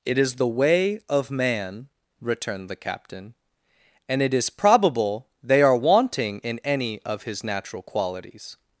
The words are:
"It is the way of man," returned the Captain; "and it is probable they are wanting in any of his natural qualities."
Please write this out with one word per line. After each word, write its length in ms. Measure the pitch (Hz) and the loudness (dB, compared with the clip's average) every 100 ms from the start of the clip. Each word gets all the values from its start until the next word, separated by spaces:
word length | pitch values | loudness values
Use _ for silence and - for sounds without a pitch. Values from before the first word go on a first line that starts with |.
"It 120 | - 127 | 0 0
is 180 | 131 | 0
the 120 | 123 127 | 0 -2
way 520 | 117 143 175 190 208 - | 2 2 2 0 -4 -2
of 220 | 143 123 | -2 -2
man," 580 | 135 127 110 95 101 139 _ _ _ | -2 -2 -2 -6 -12 -18 _ _ _
returned 500 | 117 117 - 98 92 | -6 -4 -4 -8 -10
the 60 | |
Captain; 600 | 95 - 95 _ 98 101 _ _ _ _ _ _ _ - | -10 -8 -10 _ -16 -16 _ _ _ _ _ _ _ -6
"and 140 | 131 | -2
it 120 | 135 | 2
is 160 | 127 - | 0 -2
probable 760 | - 208 226 196 117 104 107 _ _ | 2 6 6 4 2 -2 -4 _ _
they 180 | 120 139 | 2 4
are 140 | 139 | 6
wanting 640 | 123 139 202 262 - 110 101 | 4 4 4 4 -4 -4 -4
in 200 | 120 117 | -8 -6
any 380 | 143 139 120 107 | -4 -2 -2 -6
of 200 | - 107 | -8 -8
his 200 | - 101 | -6 -8
natural 380 | 110 98 - 95 | -6 -6 -8 -14
qualities." 760 | - 107 92 92 92 107 - - _ _ | -6 -4 -4 -6 -14 -20 -20 -20 _ _